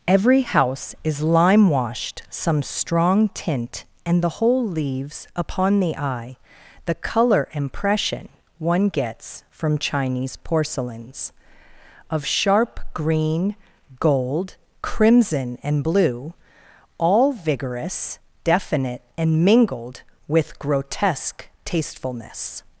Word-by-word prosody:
Every 220 +9 +6
house 135 - 0
is 155 -2 -2
lime 175 +6 +6
washed 125 -5 -2
some 155 -4 -1
strong 180 +9 +2
tint, 125 -8 -5 0.2
and 175 0 +2
the 170 +5 -2
whole 245 +1 +3
leaves 145 -5 -5
upon 190 +3 +1
the 175 -5 0
eye 130 -3 -5 0.5
the 170 - 0
color 225 +6 +2
impression 200 +8 -2 0.3
one 175 +5 +2
gets 135 - -5
from 155 -2 -1
Chinese 130 -2 -2
porcelains, 130 -6 -3 0.8
of 155 -3 -3
sharp 210 +4 +2 0.2
green, 160 +5 0 0.4
gold, 150 +4 0 0.3
crimson, 165 - +3
and 145 0 -1
blue; 160 -4 +1 0.6
all 220 +12 +4
vigorous, 150 - -4 0.3
definite, 150 -8 0 0.2
and 160 +1 +3
mingled 195 - +3 0.3
with 160 0 +1
grotesque 140 +4 -2 0.2
tastefulness. 130 -7 -5
160 Hz, 100 wpm, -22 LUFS, 135-190 Hz, 0.8 s, Every